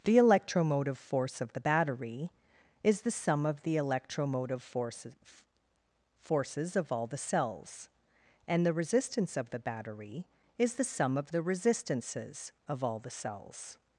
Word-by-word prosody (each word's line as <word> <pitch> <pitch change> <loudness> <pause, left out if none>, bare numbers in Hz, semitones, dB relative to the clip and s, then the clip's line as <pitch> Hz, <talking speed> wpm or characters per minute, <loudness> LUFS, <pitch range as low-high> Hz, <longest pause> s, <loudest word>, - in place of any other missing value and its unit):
The 215 +3 +6
electromotive 165 - +6
force 130 0 -2
of 120 -2 -5
the 130 - -6
battery 140 -1 +1 0.5
is 215 -1 +5
the 235 - 0
sum 150 -7 +1
of 150 -1 -1
the 160 -1 0
electromotive 130 -2 -1
forces 120 -2 -8 0.8
forces 155 +4 -2
of 180 -7 0
all 115 0 -1
the 145 - -7
cells, - - -3 0.6
and 170 0 +3
the 170 - +4
resistance 230 - +1
of 130 -3 -3
the 125 - -6
battery 110 - -8 0.3
is 240 +1 +2
the 270 - +1
sum 140 - +1
of 145 +3 -4
the 170 0 +1
resistances 180 - -1 0.2
of 140 -3 -4
all 110 -3 -1
the - - -12
cells. - - -9
145 Hz, 145 wpm, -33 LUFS, 130-175 Hz, 0.8 s, The